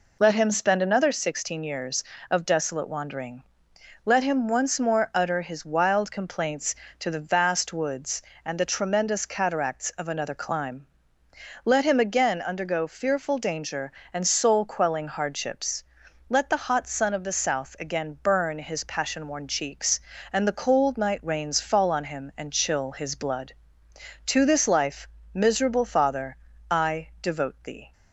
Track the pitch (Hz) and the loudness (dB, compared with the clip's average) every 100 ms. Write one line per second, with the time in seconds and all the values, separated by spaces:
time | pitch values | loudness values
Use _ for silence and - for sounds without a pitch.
0 | _ _ 214 208 220 208 - 185 185 220 | _ _ 4 6 2 2 2 2 4 4
1 | 294 - 175 - - 160 156 135 127 - | 2 0 -4 -4 -8 -6 -6 -6 -4 -6
2 | - - - 180 170 160 - 160 - 151 | -8 -20 -2 -2 2 2 2 -6 -4 -6
3 | 147 139 123 123 _ _ _ - - - | -6 -8 -10 -12 _ _ _ -20 -20 -8
4 | - 254 262 277 220 233 269 - 240 220 | 2 4 4 2 2 2 2 2 2 2
5 | - 185 180 175 175 160 156 160 185 202 | 2 0 2 0 -4 -10 -2 2 4 2
6 | 208 - 185 - 160 151 - - - - | 0 -6 -6 -4 -4 -4 -6 -8 -16 -8
7 | 175 160 151 175 175 180 - 165 151 131 | -4 -4 0 2 4 2 -4 -4 -2 -4
8 | 143 - - - 160 170 180 - 190 208 | -6 -8 -10 -12 -8 -4 -2 -2 0 0
9 | 220 208 - - 185 160 135 - - - | 0 -2 -4 -2 0 0 -4 -4 -10 -8
10 | 165 160 147 143 - 160 135 131 139 _ | -6 -4 -4 -6 -4 -4 -4 -10 -18 _
11 | _ _ _ - - - 226 262 277 262 | _ _ _ -20 -20 -6 2 4 6 4
12 | 220 240 247 175 - 185 185 170 160 - | 4 4 2 0 -4 -6 -2 -2 -2 -4
13 | 262 277 - 277 214 160 151 143 139 - | -2 0 0 -2 -2 -4 -6 -6 -8 -12
14 | - 175 180 - 233 214 208 - 175 160 | -10 -4 0 2 4 4 2 0 2 2
15 | 151 - 147 143 - - - - - _ | -6 -4 -4 -4 -8 -6 -8 -8 -12 _
16 | - - - 254 277 294 - 247 - - | -20 -20 0 0 2 -2 0 0 0 -2
17 | 214 196 185 185 - 135 135 - 156 160 | 0 0 -4 -2 -2 -2 -4 -12 -4 -4
18 | 156 147 196 190 165 151 147 160 - - | -4 -2 2 2 0 -4 -6 -8 -6 -4
19 | 151 170 151 147 139 - 143 - - - | -4 -6 -8 -10 -6 -6 -6 -4 -2 -2
20 | - - - 196 202 208 - 262 277 254 | -4 -18 -4 0 2 0 4 4 4 2
21 | 202 202 160 156 151 147 - 208 185 151 | -2 -2 -2 -4 -2 -4 2 4 4 2
22 | 143 143 139 - 151 - - 147 135 - | -2 -10 -10 -10 -6 -2 0 0 -2 -6
23 | 143 139 143 127 131 - - _ - - | -8 -4 -4 -4 -6 -18 -20 _ -20 -20
24 | - - - 262 277 311 - 165 139 - | -20 -12 0 4 4 4 4 2 2 -4
25 | - - - 185 214 220 262 240 240 165 | -18 -20 -8 2 2 4 2 2 2 2
26 | 139 135 135 135 - - - 170 160 160 | 2 0 -8 -12 -20 -20 -2 2 2 -2
27 | 160 - 185 160 135 - - - - _ | -8 -6 -4 0 -2 -2 -14 -14 -18 _
28 | _ | _